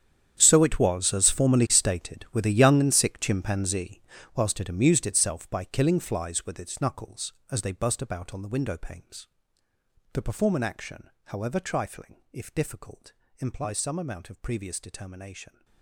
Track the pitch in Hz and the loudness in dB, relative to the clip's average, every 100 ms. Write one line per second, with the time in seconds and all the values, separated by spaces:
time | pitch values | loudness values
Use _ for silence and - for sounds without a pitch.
0 | _ _ _ - - 156 156 - 107 90 | _ _ _ 4 8 8 6 4 2 2
1 | 90 98 - - 135 127 120 - 104 90 | -2 2 2 4 4 6 6 4 2 -2
2 | - - - 113 107 104 131 143 139 - | -6 -18 -6 -2 2 8 8 8 4 2
3 | - - - 98 90 98 95 95 87 - | 0 -2 -2 0 0 -2 -2 -4 -6 -14
4 | _ - - - 107 - 92 87 139 170 | _ -20 -10 -2 -2 -2 -6 2 4 4
5 | 104 - 101 82 - 98 92 - 143 175 | 0 0 -2 -4 -6 -8 -4 0 2 2
6 | - 95 85 85 - 87 87 - 135 - | -2 -6 -4 -8 -8 -12 -12 -4 -4 -4
7 | - - - _ _ 120 101 90 120 - | -16 -12 -12 _ _ -6 -4 -4 -2 -2
8 | - 87 87 98 101 127 131 85 - 87 | -6 -8 -10 -12 -6 -4 -4 -6 -8 -12
9 | _ - - _ _ _ _ _ _ _ | _ -20 -20 _ _ _ _ _ _ _
10 | _ - 120 - 214 165 113 - - - | _ -6 -6 0 2 2 -2 -6 -14 -16
11 | - _ - 104 113 175 - 147 104 - | -20 _ -12 -8 -4 -4 -4 -4 -4 -10
12 | - - _ 127 - - 147 - - - | -20 -20 _ -14 -8 -6 -6 -8 -16 -20
13 | - _ _ _ 131 - 120 107 147 165 | -20 _ _ _ -8 -6 -6 -4 -6 -6
14 | 160 92 - 95 - 117 98 - 95 - | -8 -10 -14 -12 -6 -6 -6 -12 -12 -14
15 | 95 92 98 90 - _ _ _ | -14 -14 -16 -16 -20 _ _ _